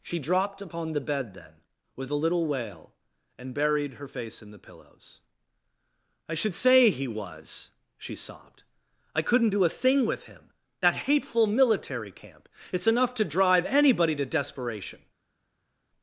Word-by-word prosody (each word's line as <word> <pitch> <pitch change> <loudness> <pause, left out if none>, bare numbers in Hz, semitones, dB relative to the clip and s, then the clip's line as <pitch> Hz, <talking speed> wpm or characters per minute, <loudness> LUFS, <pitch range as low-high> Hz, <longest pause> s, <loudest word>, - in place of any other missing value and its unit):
She 170 - -4
dropped 190 +6 -1
upon 165 -4 -6
the 145 - -1
bed 135 -7 -4
then, - - -18 0.3
with 135 0 -7
a 145 - -2
little 165 +2 0
wail, 115 - -6 0.4
and 125 0 -9
buried 145 -1 -1
her 145 - -10
face 120 -5 -6
in 105 -1 -15
the 105 - -15
pillows. - - -20 1.1
"I 165 - -5
should 170 +3 +3
say 255 +1 +7
he 135 -8 -3
was," 95 -9 -5 0.3
she - - -6
sobbed. - - -5 0.5
"I 160 - +1
couldn't 235 +6 +2
do 200 -3 +2
a - - +4
thing 260 +6 +2
with - - -3
him. - - -20 0.3
That - - +2
hateful 240 -6 +2
military 205 - +1
camp! - - -20 0.2
It's 180 +5 +2
enough 250 +2 +2
to 215 -3 +1
drive 185 +2 +3
anybody 255 - +4
to 140 - -1
desperation!" 120 -6 -4
160 Hz, 155 wpm, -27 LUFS, 130-215 Hz, 1.1 s, say